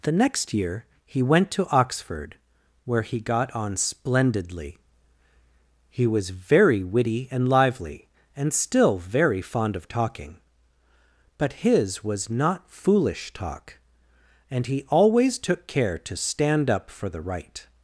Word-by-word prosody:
The 150 - 0
next 245 - +1
year 100 +1 -3 0.2
he 135 - -3
went 160 +9 +4
to 195 -3 -1
Oxford, 120 - -1 0.5
where 120 -2 0
he 120 +2 -6
got 115 +3 -2
on 105 -4 -5
splendidly. 95 - -1 1.1
He 125 -1 0
was 105 -5 -1
very 95 +2 +4
witty 115 +5 -1
and 125 -1 -1
lively, 130 - +2 0.3
and 145 +2 -2
still 245 - +4
very 95 +1 +1
fond 110 +2 -3
of 90 -2 -10
talking; 90 -10 -5 1.0
but - - -2
his 95 -1 +1
was 105 0 -4
not 175 +10 -1
foolish 195 0 0
talk, - - -11 0.7
and 125 -2 -3
he 135 +1 -4
always 235 - +5
took 180 -6 -3
care 120 - -1
to - - -11
stand 150 -2 0
up 95 -4 -1
for 100 - -8
the 85 -3 -11
right. 90 -2 -10
120 Hz, 140 wpm, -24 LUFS, 95-145 Hz, 1.1 s, always